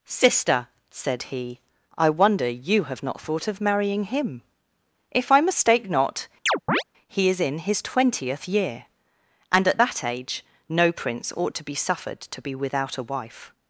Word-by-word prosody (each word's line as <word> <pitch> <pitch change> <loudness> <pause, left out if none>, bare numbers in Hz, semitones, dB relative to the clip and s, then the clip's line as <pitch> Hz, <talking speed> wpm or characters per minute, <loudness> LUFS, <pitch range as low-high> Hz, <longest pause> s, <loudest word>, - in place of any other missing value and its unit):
"Sister," 125 - +4 0.2
said 130 -3 -4
he, 125 -1 -8 0.4
"I 160 -1 +5
wonder 195 - +4
you 165 - +1
have 130 -1 -8
not 135 - -5
thought 160 +6 -4
of 210 -2 -5
marrying 205 0 +1
him: 215 - -4 0.7
if 250 0 0
I 275 +1 +9
mistake 235 - +4
not, 135 -5 0 0.8
he 195 -1 0
is 185 0 +2
in 145 0 -1
his 200 +4 -1
twentieth 170 - 0
year; 185 - -1 0.7
and, 185 +1 +5
at 205 - +4
that 235 - +3
age, 125 +1 -4 0.2
no 170 +1 +4
prince 120 -7 -5
ought 175 - -2
to 155 - -5
be 145 -1 -8
suffered - - -2
to - - -11
be 140 - -7
without 135 0 -3
a 130 - -4
wife. 125 -2 -9
165 Hz, 160 wpm, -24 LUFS, 130-205 Hz, 0.8 s, I